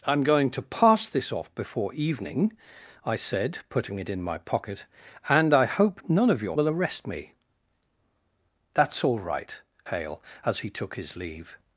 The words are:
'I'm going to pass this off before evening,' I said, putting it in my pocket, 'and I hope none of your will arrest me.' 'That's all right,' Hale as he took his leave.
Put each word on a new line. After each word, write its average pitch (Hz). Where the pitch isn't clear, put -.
'I'm 143
going 143
to -
pass -
this -
off 90
before 104
evening,' 147
I 113
said, 117
putting 104
it 87
in 92
my 85
pocket, -
'and 151
I 131
hope -
none 208
of 123
your 92
will 151
arrest 165
me.' 76
'That's -
all 123
right,' 80
Hale 78
as 110
he 107
took -
his 82
leave. 82